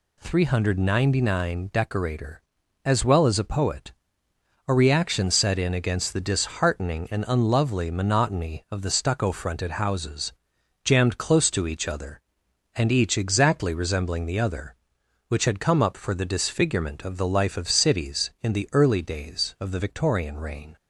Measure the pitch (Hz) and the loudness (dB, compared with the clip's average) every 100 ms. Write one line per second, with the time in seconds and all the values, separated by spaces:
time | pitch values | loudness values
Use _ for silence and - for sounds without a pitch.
0 | _ _ - 170 151 123 107 92 95 107 | _ _ -2 0 2 2 2 2 2 2
1 | 135 131 120 92 87 87 95 113 110 98 | 2 2 2 0 -2 -4 -2 -2 -2 -2
2 | 87 76 73 80 _ _ _ _ 135 135 | -4 -6 -12 -14 _ _ _ _ 0 2
3 | 120 147 143 101 104 147 127 69 - - | 4 4 4 2 -2 -2 -2 -4 -14 -20
4 | _ _ _ _ _ _ - 131 127 147 | _ _ _ _ _ _ 0 4 6 4
5 | 175 - 95 - 104 95 90 90 90 90 | 0 0 0 2 2 0 0 -2 -2 -2
6 | - 98 95 95 - - 170 - 90 80 | -2 -4 -2 -2 -2 0 0 0 -4 -4
7 | 92 104 104 123 113 123 147 98 85 87 | -4 -6 0 2 4 2 2 -2 -2 -2
8 | 101 107 117 95 82 82 _ 104 95 - | 0 2 0 -2 -6 -10 _ -8 -4 -2
9 | 139 127 101 90 98 85 87 87 101 98 | -2 0 -2 -2 -6 -6 -6 -4 -2 -2
10 | 80 73 - _ _ _ _ _ - 131 | -6 -8 -10 _ _ _ _ _ 2 4
11 | 123 - - 160 - - 82 80 - 76 | 4 0 2 2 4 0 -2 -4 -6 -6
12 | 71 - _ _ _ _ _ - 113 127 | -10 -14 _ _ _ _ _ -2 2 4
13 | 110 - 95 101 143 165 95 82 87 95 | 2 0 0 4 4 4 -2 -2 0 0
14 | 87 85 82 95 117 78 73 _ _ _ | 0 -2 -2 0 -2 -4 -12 _ _ _
15 | _ _ _ 113 127 101 - 170 104 - | _ _ _ 0 0 0 0 2 2 -2
16 | - 92 92 92 - - 175 101 78 73 | -6 -4 -2 -2 -2 -2 0 0 -4 -6
17 | 95 92 92 98 98 - - - 156 98 | -10 -4 0 2 0 -2 -2 2 2 0
18 | 71 - - _ 113 101 - 143 143 98 | -2 -4 -6 _ -2 -2 0 4 4 2
19 | 80 82 76 - - - 98 92 101 - | -2 -8 -8 -6 -6 -6 -6 -4 -4 -2
20 | 160 104 76 73 78 73 73 - | -2 0 -4 -8 -8 -10 -14 -20